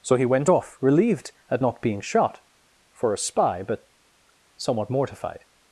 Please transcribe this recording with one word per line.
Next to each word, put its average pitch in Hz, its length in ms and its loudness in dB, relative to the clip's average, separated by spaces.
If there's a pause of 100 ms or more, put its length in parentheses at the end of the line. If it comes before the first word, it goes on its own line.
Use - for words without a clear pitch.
So - 140 2
he 127 100 2
went 131 240 2
off, - 340 2
relieved 151 520 2 (180)
at 127 140 0
not 123 200 -2
being 104 200 -2
shot - 400 -2 (500)
for 110 220 -2
a 95 40 -4
spy, 113 460 -2
but - 260 -8 (680)
somewhat 107 320 -4
mortified. 123 560 -6 (260)